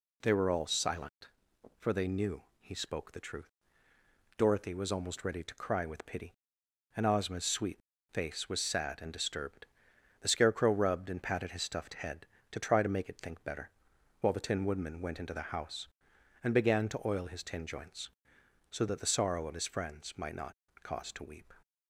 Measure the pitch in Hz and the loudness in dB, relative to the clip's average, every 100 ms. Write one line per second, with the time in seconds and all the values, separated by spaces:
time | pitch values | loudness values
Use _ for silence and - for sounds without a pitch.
0 | _ _ 113 101 92 85 78 - 78 82 | _ _ 4 6 6 2 2 0 0 -2
1 | 73 _ - _ _ _ - _ 117 98 | -8 _ -20 _ _ _ -20 _ 0 0
2 | 92 95 104 85 _ _ - - - 78 | 0 0 -2 -4 _ _ -12 -8 -4 -6
3 | - - - 73 - _ _ _ _ _ | -6 -14 -10 -10 -12 _ _ _ _ _
4 | _ _ _ - 110 104 - 90 98 95 | _ _ _ 4 6 6 0 -4 -2 0
5 | 90 - 95 87 82 - - 98 82 78 | -2 -4 -4 -4 -8 -10 -2 0 0 -6
6 | - 92 87 _ _ _ _ _ _ - | -8 -10 -10 _ _ _ _ _ _ 2
7 | 110 104 95 90 - - 104 - _ _ | 4 4 2 -2 -2 0 -2 -4 _ _
8 | _ - 82 - - 90 - 90 73 69 | _ -4 -4 -6 -4 -4 0 0 -2 -6
9 | 80 80 - - 71 - - _ _ _ | -8 -4 -4 -4 -6 -10 -20 _ _ _
10 | _ _ - - 113 - 117 101 98 90 | _ _ 0 6 6 8 4 6 4 2
11 | 95 92 - 92 92 92 - 85 - - | -2 -6 -2 -2 -4 -6 -4 -4 -6 -8
12 | 82 78 - _ _ 113 - 113 101 98 | -8 -8 -14 _ _ -8 4 4 6 0
13 | - - 87 80 - 73 - _ _ _ | -2 -8 -10 -8 -8 -8 -10 _ _ _
14 | _ _ 107 95 - 98 98 98 82 82 | _ _ 0 2 0 2 2 0 -2 -4
15 | 87 82 82 80 78 85 76 - - _ | -6 -4 -6 -6 -4 -6 -6 -10 -12 _
16 | _ _ _ _ 123 117 117 110 110 - | _ _ _ _ 4 4 6 2 2 -2
17 | 113 98 90 90 - 87 80 73 78 - | -2 -2 -2 -8 -8 -8 -6 -8 -10 -14
18 | - _ _ _ _ _ _ - 107 101 | -14 _ _ _ _ _ _ -2 0 2
19 | - - 101 85 80 80 - - 82 76 | 2 4 4 2 -2 -6 -4 -4 -4 -8
20 | - - 78 85 69 - _ - - - | -14 -8 -6 -6 -10 -12 _ -18 -8 -8
21 | - - - 76 - - _ _ | -8 -12 -14 -14 -20 -20 _ _